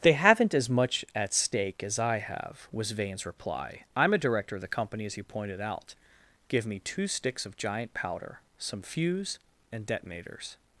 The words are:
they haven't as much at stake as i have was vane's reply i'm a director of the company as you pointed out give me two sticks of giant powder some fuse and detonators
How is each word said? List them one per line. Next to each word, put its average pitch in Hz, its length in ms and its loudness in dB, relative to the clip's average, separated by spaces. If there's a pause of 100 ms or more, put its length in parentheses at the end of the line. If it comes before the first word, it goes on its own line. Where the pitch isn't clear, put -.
they 165 120 10
haven't 208 420 8
as 123 140 2
much 127 440 2
at 104 200 -2
stake - 500 0
as 104 160 -4
i 113 180 2
have - 540 -8
was 107 200 -4
vane's 101 340 -4
reply 73 560 -6 (140)
i'm 160 180 6
a 208 40 4
director 117 380 0
of 95 60 -6
the 92 60 -8
company 107 380 -4
as 101 100 -8
you 101 80 -8
pointed 101 380 -6
out - 340 -8 (540)
give 113 160 4
me 104 140 -4
two - 280 -4
sticks - 380 -4
of 104 120 -12
giant 110 360 -4
powder - 480 -6 (160)
some - 240 -6
fuse 175 560 -2 (340)
and 107 140 -6
detonators - 720 -6 (240)